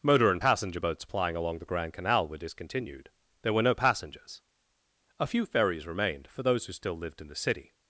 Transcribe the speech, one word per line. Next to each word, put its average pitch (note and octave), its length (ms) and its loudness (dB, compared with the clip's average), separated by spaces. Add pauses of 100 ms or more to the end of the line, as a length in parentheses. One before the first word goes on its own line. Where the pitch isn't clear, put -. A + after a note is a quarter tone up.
Motor C3+ 280 6
and F2 100 0
passenger G2+ 400 0
boats E2+ 280 -2
plying F2 300 -2
along E2 220 -2
the E2 80 -10
Grand E2+ 300 -4
Canal F#2+ 340 0
were D#2 80 -10
discontinued; E2 720 -10 (320)
there A2 120 0
were A2 100 4
no B2 100 6
passengers. - 720 -2 (760)
A D3+ 60 -2
few A#3 220 0
ferries F2 420 0
remained E2 400 -4
for - 160 -10
those B2 220 2
who - 80 -10
still F2 240 -6
lived E2 240 -8
in D2+ 60 -12
the D2 80 -14
city. - 360 -4 (180)